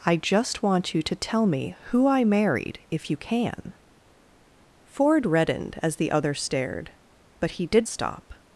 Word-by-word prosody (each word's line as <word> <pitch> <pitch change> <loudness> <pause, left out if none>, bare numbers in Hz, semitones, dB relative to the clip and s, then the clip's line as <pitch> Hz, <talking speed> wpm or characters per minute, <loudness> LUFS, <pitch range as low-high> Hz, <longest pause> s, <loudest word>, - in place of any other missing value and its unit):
"I 170 0 +4
just 200 +10 0
want 185 -3 +1
you 165 - +1
to 185 - -2
tell 225 +5 0
me 150 -10 -1
who 250 +2 +4
I 270 -2 +4
married 210 -3 +1
if 160 -2 -5
you 155 - -1
can." 230 +9 -4 1.1
Ford 300 +2 +2
reddened 160 0 0
as 160 -1 -1
the 160 -3 -1
other 150 -1 +1
stared, 140 -2 -4 0.5
but 170 -2 -2
he 180 - -5
did 225 +8 +3
stop. - - -6
180 Hz, 160 wpm, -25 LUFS, 160-225 Hz, 1.1 s, I